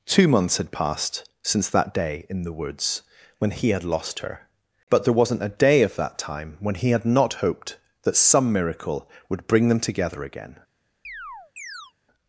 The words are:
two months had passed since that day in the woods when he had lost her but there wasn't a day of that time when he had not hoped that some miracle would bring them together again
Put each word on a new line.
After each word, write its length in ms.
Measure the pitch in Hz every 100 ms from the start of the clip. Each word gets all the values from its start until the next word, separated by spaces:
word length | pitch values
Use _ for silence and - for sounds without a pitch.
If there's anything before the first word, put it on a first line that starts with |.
| -
two 200 | - 180
months 300 | 117 90 -
had 140 | 87
passed 580 | - 76 76 - - - _
since 260 | - 107 92
that 240 | 101 -
day 320 | - 80 76 -
in 120 | 95
the 120 | 85
woods 500 | 78 73 73 - - _ _ _ _
when 140 | 107
he 180 | - 117
had 140 | 95
lost 360 | 85 80 - -
her 280 | - - _ _ _ _ _
but 140 | 117
there 100 | -
wasn't 300 | 117 117 120
a 60 | 101
day 340 | - 135 147
of 120 | 101
that 220 | - 78 -
time 400 | - 73 78 78
when 160 | 104
he 140 | 90 123
had 160 | 117
not 300 | 117 123 120
hoped 420 | - 92 82 - - _ _
that 140 | - -
some 340 | - 143 127
miracle 560 | 98 85 80 - 71 - - _
would 180 | 95 -
bring 220 | 113 117
them 100 | 113
together 440 | 117 98 85 71
again 340 | 71 - 52 - _ _ _ _ - 1077 1077 932 640 - 932 1077 1077 960 _ 1077